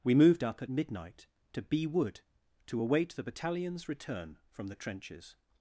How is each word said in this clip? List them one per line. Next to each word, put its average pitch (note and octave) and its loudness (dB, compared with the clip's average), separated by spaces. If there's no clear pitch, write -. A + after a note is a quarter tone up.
We B2 6
moved D#3+ 8
up A#2 -6
at B2+ -8
midnight A#2 -6
to A#2+ -6
B D#3 -2
Wood D3+ -2
to A#2 -4
await C#3+ 0
the C3 -8
Battalion's F3 -6
return F2+ -8
from G2+ -10
the G2 -8
trenches. F#2+ -12